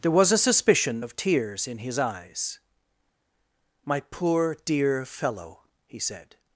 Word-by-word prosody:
There 165 - +1
was 190 +4 +7
a 220 - +5
suspicion 210 - +4
of 120 0 -11
tears 110 - -1
in 120 -2 -10
his 125 +4 -6
eyes. 90 -8 -4 1.2
"My 145 -1 -2
poor, 165 +2 -1
dear 140 -4 0
fellow," 95 -9 -7 0.2
he - - -17
said. - - -6
140 Hz, 135 wpm, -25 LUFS, 115-165 Hz, 1.2 s, was